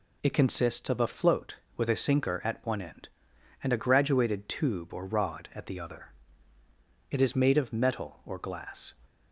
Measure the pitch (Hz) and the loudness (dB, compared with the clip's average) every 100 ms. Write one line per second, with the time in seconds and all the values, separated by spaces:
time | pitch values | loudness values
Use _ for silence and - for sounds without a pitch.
0 | _ _ 143 - 135 - 123 - - 120 | _ _ 0 4 2 4 2 0 -2 0
1 | 117 - 170 135 - - _ - 117 110 | 0 2 2 2 -4 -20 _ -4 0 2
2 | - 143 95 90 110 - 117 104 87 - | 4 2 2 -2 -4 -6 -6 -6 -6 -14
3 | - _ _ _ - _ 139 120 123 131 | -20 _ _ _ -20 _ -2 0 4 4
4 | 143 131 120 101 - - 143 95 82 87 | 4 2 2 -2 -4 -2 0 0 -6 -8
5 | 95 107 92 80 - 107 - 92 85 - | -2 -2 -2 -4 -12 -14 -10 -8 -8 -12
6 | - - - - - - _ _ _ _ | -18 -20 -20 -20 -20 -20 _ _ _ _
7 | _ 131 131 131 131 143 131 110 127 - | _ 2 2 4 4 4 0 0 0 0
8 | 76 - - 92 95 85 - - - - | -10 -10 -10 -8 -6 -8 -8 -10 -12 -12
9 | - _ _ | -20 _ _